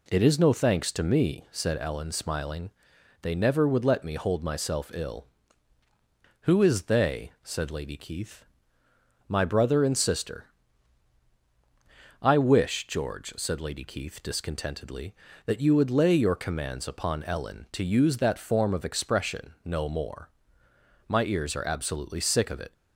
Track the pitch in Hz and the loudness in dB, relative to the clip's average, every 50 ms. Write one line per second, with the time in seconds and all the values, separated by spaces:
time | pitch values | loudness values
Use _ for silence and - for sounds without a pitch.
0 | _ - - 92 107 143 151 143 175 156 127 - - 123 98 85 - - - - | _ 0 2 4 6 4 6 6 4 4 4 4 2 2 2 2 -2 -4 -4 -2
1 | 85 82 120 156 131 80 - - - _ - - - 87 80 - 69 78 76 73 | 0 2 2 2 2 0 -2 -6 -14 _ -10 -4 -2 -2 -2 -2 -4 -6 -6 -6
2 | 78 80 76 - - 80 78 73 73 73 78 82 85 95 _ _ _ _ _ _ | -6 -6 -8 -6 -4 -4 -4 -4 -4 -6 -8 -8 -10 -12 _ _ _ _ _ _
3 | _ _ _ _ - 85 85 87 104 123 139 156 151 147 135 123 113 135 127 - | _ _ _ _ -6 -4 -2 2 2 2 4 4 2 4 2 2 4 2 2 2
4 | - 82 78 78 - 101 92 82 78 80 73 71 - - 80 73 71 - - 85 | 0 -8 -8 -4 -2 -2 -2 0 -2 -4 -4 -4 -4 -4 -4 -4 -4 -6 -8 -8
5 | 80 65 55 - - _ _ _ _ _ _ _ _ _ _ _ _ _ _ _ | -6 -6 -8 -12 -14 _ _ _ _ _ _ _ _ _ _ _ _ _ _ _
6 | _ _ _ _ _ _ _ _ _ - 175 202 208 180 123 95 - - 107 120 | _ _ _ _ _ _ _ _ _ 2 4 4 4 4 4 2 0 2 2 2
7 | 104 78 65 57 55 - _ _ _ - - - 82 73 78 76 73 71 73 - | 2 2 -2 -6 -10 -14 _ _ _ -8 -4 -4 -4 -4 -4 -8 -8 -8 -10 -12
8 | - - 80 85 104 - - - _ _ _ _ _ _ _ _ _ _ _ _ | -10 -10 -8 -8 -8 -10 -12 -20 _ _ _ _ _ _ _ _ _ _ _ _
9 | _ _ _ _ _ _ 101 98 95 82 98 110 117 123 147 147 143 135 135 - | _ _ _ _ _ _ 0 2 2 4 4 4 4 4 4 4 4 4 2 2
10 | - - 85 - - - - - - _ _ _ _ _ _ _ _ _ _ _ | 2 0 0 -2 -4 -8 -12 -14 -14 _ _ _ _ _ _ _ _ _ _ _
11 | _ _ _ _ _ _ _ _ _ _ _ _ _ _ _ _ _ _ - - | _ _ _ _ _ _ _ _ _ _ _ _ _ _ _ _ _ _ -20 -20
12 | - - - _ - 131 143 151 135 123 139 117 69 - - - - - - 82 | -20 -20 -20 _ 4 4 6 6 6 8 6 6 6 2 -4 -8 -8 -6 -4 -4
13 | 71 64 50 50 - - - - - - 85 76 80 76 71 67 65 - - 69 | -4 -4 -8 -10 -14 -14 -10 -8 -4 -4 -4 -4 -4 -8 -8 -8 -12 -12 -10 -10
14 | 67 76 - - - 76 71 - - - 76 - - 78 69 - - - 65 64 | -10 -10 -12 -10 -10 -8 -8 -6 -6 -6 -8 -6 -8 -8 -8 -10 -12 -12 -10 -10
15 | 69 98 _ _ - - - - _ - 107 107 143 151 151 147 143 127 123 139 | -10 -10 _ _ -20 -20 -20 -10 _ -4 -2 2 4 4 6 4 4 4 4 4
16 | 156 180 180 156 117 95 87 - - - 85 78 71 65 64 62 - - - - | 4 4 4 4 4 2 2 0 -2 -4 -4 -4 -4 -6 -6 -8 -10 -10 -8 -4
17 | - 87 78 78 78 - 87 82 65 52 50 53 - _ - - 98 87 104 120 | -4 -2 -2 -4 -4 -4 -4 -4 -4 -8 -10 -14 -16 _ -8 -6 -2 2 4 4
18 | 143 160 143 120 127 113 - - - - 117 110 110 104 95 85 - - - - | 4 4 2 2 0 0 0 -2 -2 0 0 2 2 0 0 -2 -4 -4 -6 -6
19 | - - 120 101 - - - - - - - _ _ 87 85 78 76 73 78 80 | -2 0 0 0 0 -2 -8 -8 -12 -16 -20 _ _ -4 -4 -2 -2 -2 -2 -4
20 | 73 52 - - - _ _ _ _ _ _ _ _ _ _ _ _ _ _ _ | -4 -6 -8 -14 -16 _ _ _ _ _ _ _ _ _ _ _ _ _ _ _
21 | _ - 104 113 117 104 104 82 73 73 - - - - 80 73 - - - 73 | _ 0 2 2 2 2 0 -2 -2 -2 -4 -4 -2 -2 -4 -4 -4 -6 -6 -6
22 | 71 - - 85 - - - 117 110 - 73 65 - - _ _ _ _ _ | -6 -6 -6 -4 -2 0 2 2 0 0 -4 -10 -10 -16 _ _ _ _ _